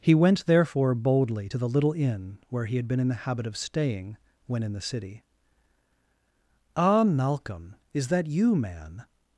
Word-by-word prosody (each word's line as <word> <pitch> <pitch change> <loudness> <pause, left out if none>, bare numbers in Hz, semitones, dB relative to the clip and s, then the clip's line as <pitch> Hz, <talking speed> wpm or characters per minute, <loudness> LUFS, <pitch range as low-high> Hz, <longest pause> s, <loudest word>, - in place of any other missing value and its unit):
He 165 - +7
went, 180 +4 +5
therefore, 140 -6 +4
boldly 115 -4 +1
to 115 +6 -5
the 125 0 -2
little 145 +4 +2
inn 105 - -4
where 120 -3 -4
he 125 +4 -3
had 120 -1 -3
been 130 +1 -1
in 125 - +1
the 125 -3 -5
habit 120 -2 -3
of 110 -3 -8
staying 110 - -4 0.3
when 120 -2 -3
in 105 - -5
the 100 -1 -8
city. 110 -2 -8 1.5
"Ah, 195 +6 +5
Malcolm, 130 - -1 0.2
is 140 -3 -2
that 180 +2 +1
you, 200 +10 +2
man?" 90 - -6
125 Hz, 175 wpm, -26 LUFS, 110-150 Hz, 1.5 s, He